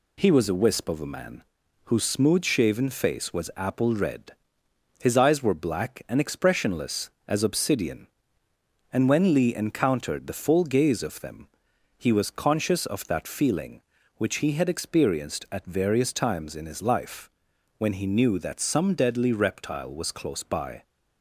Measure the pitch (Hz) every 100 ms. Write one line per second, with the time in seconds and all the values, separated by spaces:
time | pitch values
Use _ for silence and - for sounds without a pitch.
0 | _ - 202 143 101 90 110 - - 78
1 | 71 67 60 60 _ _ _ _ - 113
2 | - - 139 180 - - 110 107 135 127
3 | 87 62 - 87 82 - 95 - 117 110
4 | 82 58 - - _ _ _ _ _ _
5 | 131 120 135 151 117 80 85 80 117 -
6 | - 127 147 - 185 180 113 82 69 -
7 | - _ - 101 104 - - 139 78 64
8 | - _ _ _ _ _ _ _ _ 127
9 | 127 147 190 139 120 - 107 - 135 127
10 | - 73 67 - - 165 165 131 156 107
11 | 78 - 67 - - _ _ _ _ _
12 | 123 104 101 - 147 156 - 175 - 98
13 | - 80 - - 143 85 64 - _ _
14 | _ _ 110 - 147 147 175 175 - 170
15 | 127 80 73 - - 98 - 92 98 113
16 | 127 - 127 87 78 76 80 76 104 110
17 | - - - _ _ _ _ _ 107 95
18 | 98 104 127 92 80 - - 147 190 151
19 | 123 120 123 107 101 - - 73 65 71
20 | 80 - - 71 - 82 67 62 _ _
21 | _ _